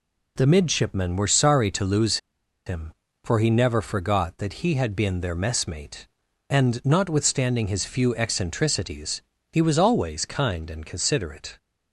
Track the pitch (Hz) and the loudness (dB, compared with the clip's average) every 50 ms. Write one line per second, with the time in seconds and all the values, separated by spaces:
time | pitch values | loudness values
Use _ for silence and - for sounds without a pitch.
0 | _ _ _ _ _ _ _ - 131 139 165 196 185 143 - - 120 101 - 95 | _ _ _ _ _ _ _ 0 4 4 6 4 4 2 0 -2 -2 -2 0 -2
1 | 92 87 90 95 104 98 - - - 147 147 139 113 98 - - 101 95 101 104 | -2 0 0 0 0 2 2 4 4 4 4 4 2 0 0 -2 0 2 2 2
2 | 113 104 - - _ _ _ _ _ _ _ _ _ - 92 82 80 80 - _ | 2 2 0 -4 _ _ _ _ _ _ _ _ _ -8 -8 -8 -8 -12 -14 _
3 | _ _ _ _ _ - 120 107 110 113 110 113 123 127 117 113 98 - - 101 | _ _ _ _ _ 0 2 4 4 4 4 4 4 4 2 0 -2 0 -4 -4
4 | 87 104 104 98 87 87 - - 104 101 - - - 175 160 127 131 110 98 92 | 0 0 0 0 0 -2 -4 -6 -8 -8 -6 -4 -2 -2 0 0 -2 -2 0 0
5 | 110 98 92 87 85 87 85 85 98 117 120 - - - 87 76 73 - - - | 0 0 0 -2 -2 -2 -2 -2 -2 -2 -2 -2 -4 -4 -8 -10 -12 -14 -18 -20
6 | - _ _ _ _ _ _ _ _ _ 139 139 131 123 113 120 - 135 151 185 | -20 _ _ _ _ _ _ _ _ _ 2 2 2 2 0 0 0 2 2 2
7 | 196 175 156 147 - - - - 127 123 123 120 110 92 104 92 - - - 127 | 2 0 -2 0 0 0 0 0 0 0 0 0 0 -2 -2 -4 -4 -4 -2 0
8 | 127 123 117 117 113 - - - 98 85 - - 156 151 - - 98 - 78 73 | 0 0 2 0 -2 -2 -2 -2 -2 -4 -2 -2 -2 -2 -2 -4 -6 -8 -10 -10
9 | 76 - - - _ _ _ _ _ _ - 160 160 160 147 151 180 226 247 147 | -8 -10 -10 -10 _ _ _ _ _ _ 0 2 2 4 4 4 4 4 4 2
10 | 90 80 78 82 - - - - 143 120 90 82 80 82 82 82 78 - - 90 | 0 -4 -4 -8 -8 -6 -2 -2 -2 -2 -2 -4 -6 -8 -10 -10 -10 -10 -8 -4
11 | - - 151 131 90 76 76 - - - - _ _ _ _ _ _ _ | -2 0 0 0 -2 -6 -10 -14 -16 -18 -18 _ _ _ _ _ _ _